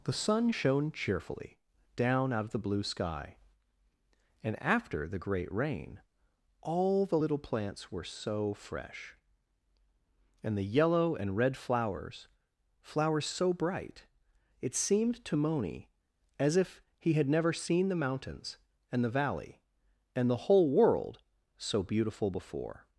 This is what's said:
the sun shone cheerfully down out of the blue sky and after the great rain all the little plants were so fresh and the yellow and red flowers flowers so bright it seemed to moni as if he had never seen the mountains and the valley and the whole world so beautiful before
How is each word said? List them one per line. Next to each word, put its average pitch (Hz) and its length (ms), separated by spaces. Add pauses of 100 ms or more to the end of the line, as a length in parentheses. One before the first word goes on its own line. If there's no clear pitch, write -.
the 139 100
sun 233 380
shone 147 420
cheerfully - 640 (360)
down 131 380
out 107 140
of 110 60
the 104 120
blue 101 180
sky 82 540 (1040)
and 110 200
after 151 440
the 92 120
great 92 340
rain 104 480 (640)
all 190 420
the 175 140
little 151 240
plants - 520
were 90 120
so 104 500
fresh - 640 (1300)
and 107 120
the 101 200
yellow 170 400
and 98 200
red 131 220
flowers 98 720 (520)
flowers 156 460
so 180 280
bright 160 520 (560)
it 131 140
seemed 226 500
to 165 100
moni 147 560 (520)
as 147 160
if - 260 (160)
he 165 140
had 151 160
never 165 240
seen 175 340
the 190 80
mountains 131 640 (340)
and 123 140
the 113 100
valley 131 460 (520)
and 123 160
the 123 220
whole 185 200
world 143 480 (380)
so - 260
beautiful 107 480
before 67 540 (140)